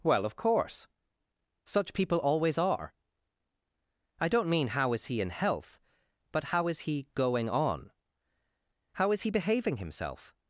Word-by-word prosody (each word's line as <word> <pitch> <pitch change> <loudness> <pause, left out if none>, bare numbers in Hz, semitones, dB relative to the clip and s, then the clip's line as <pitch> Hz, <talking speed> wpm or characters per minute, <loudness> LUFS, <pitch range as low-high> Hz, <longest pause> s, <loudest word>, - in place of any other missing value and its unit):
Well, 155 - +4
of 105 - -4
course; 230 0 +1 0.8
such 205 -3 +1
people 190 -3 +1
always 155 +1 +2
are. 180 +3 0 1.3
I - - +2
don't 235 -7 +3
mean 160 -6 +2
how 130 +1 +1
is 115 - -2
he 120 -4 -2
in 95 - -2
health, 85 - -2 0.5
but 155 +2 -1
how 170 0 +3
is 165 - -1
he 145 -3 -4
going 125 -3 +1
on: - - 0 1.0
how 190 +2 +2
is 210 -2 +2
he 220 - -1
behaving 220 +3 +1
himself? 85 -6 -6
160 Hz, 150 wpm, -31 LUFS, 125-190 Hz, 1.3 s, Well